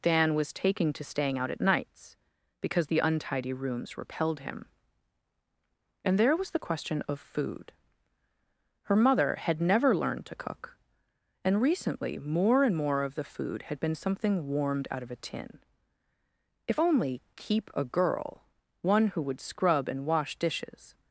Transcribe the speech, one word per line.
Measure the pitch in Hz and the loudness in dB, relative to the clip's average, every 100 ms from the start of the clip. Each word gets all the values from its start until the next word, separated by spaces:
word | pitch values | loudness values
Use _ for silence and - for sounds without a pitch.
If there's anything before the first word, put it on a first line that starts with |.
Dan | 170 165 160 | 2 2 4
was | 151 151 | 2 -2
taking | - 196 196 160 | -2 -2 2 0
to | - | 0
staying | 147 - 143 131 | -6 -2 -2 -2
out | 127 | -4
at | - | 0
nights, | 190 175 - - - - _ _ _ _ | 0 0 -2 -18 -20 -20 _ _ _ _
because | 160 180 156 | -2 0 2
the | 156 | 2
untidy | 160 160 - 135 127 | 2 0 -2 -4 -4
rooms | 131 135 120 - - | -4 -4 -4 -6 -10
repelled | - - 160 151 | -12 -2 -2 0
him. | 139 - - _ _ _ _ _ _ _ _ _ _ _ _ _ | -8 -10 -14 _ _ _ _ _ _ _ _ _ _ _ _ _
And | - 190 | 0 4
there | 233 | 4
was | 330 381 | 2 -2
the | - | -6
question | - 165 - 151 - | -4 -4 -2 -4 -2
of | 143 | -6
food. | - - 143 - - _ _ _ _ _ _ _ _ _ _ _ | -6 -4 -4 -6 -14 _ _ _ _ _ _ _ _ _ _ _
Her | - | 0
mother | 202 240 233 139 | 4 6 4 2
had | - - 156 | 0 -2 0
never | 170 214 269 | 2 4 4
learned | 180 135 - - | 2 0 -4 -8
to | |
cook, | - - - - - _ _ _ _ _ _ | -10 -10 -10 -14 -18 _ _ _ _ _ _
and | 190 202 | 0 2
recently | 262 359 - - 123 - | 2 2 -2 -4 -6 -6
more | 143 165 202 262 | -2 2 4 4
and | 269 | 4
more | 160 147 139 | 2 2 0
of | 139 | 0
the | 143 | -4
food | 143 - 139 98 | -8 -6 -6 -6
had | - 147 | -6 -4
been | 160 | -2
something | 160 196 196 208 190 139 | -2 -2 -2 0 0 0
warmed | 143 143 139 135 | 0 0 0 -2
out | 135 | -6
of | 123 | -6
a | |
tin. | 123 - - - - _ _ _ _ _ _ _ _ _ _ - | -12 -10 -10 -10 -16 _ _ _ _ _ _ _ _ _ _ -2
If | - | 2
only | 349 285 139 127 _ | 4 4 2 -4 _
keep | - - 214 - | -20 -2 -2 0
a | - | -4
girl, | 127 - 180 - - - _ _ _ _ | 0 2 2 2 -4 -12 _ _ _ _
one | 180 208 220 | 2 4 4
who | 175 | 0
would | 139 127 | -4 -4
scrub | - - 180 151 131 | -8 0 2 4 0
and | 135 | -4
wash | 139 160 143 - | 0 0 -2 -2
dishes. | 165 - - - - _ _ | -2 -2 -8 -14 -20 _ _